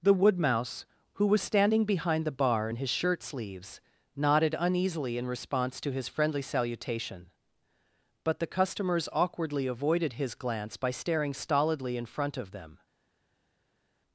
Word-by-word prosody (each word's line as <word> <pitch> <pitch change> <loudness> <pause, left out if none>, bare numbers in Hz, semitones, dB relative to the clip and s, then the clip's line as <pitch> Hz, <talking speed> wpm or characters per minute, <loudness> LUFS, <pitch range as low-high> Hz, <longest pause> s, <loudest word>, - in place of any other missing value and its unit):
The 200 - +8
woodmouse, 155 - +3 0.3
who 205 - +2
was 205 -1 +4
standing 215 +2 +4
behind 165 -6 +1
the 155 - 0
bar 120 -5 +1
in 115 - -4
his 135 +2 -4
shirt 180 +8 +1
sleeves, 100 - -9 0.3
nodded 150 +2 +4
uneasily 175 -8 0
in 120 - -3
response 125 +1 -3
to 140 - -2
his 130 -1 -3
friendly 150 -1 0
salutation, 115 -7 -4 0.9
but 160 0 0
the 165 - -1
customers 185 -3 0
awkwardly 160 -6 0
avoided 145 +4 0
his 125 -2 -4
glance 110 -4 -5
by 130 -1 -1
staring 145 +3 -1
stolidly 140 -3 0
in 120 - -5
front 145 +4 -4
of 95 - -7
them. 80 -1 -14
145 Hz, 145 wpm, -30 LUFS, 120-170 Hz, 0.9 s, The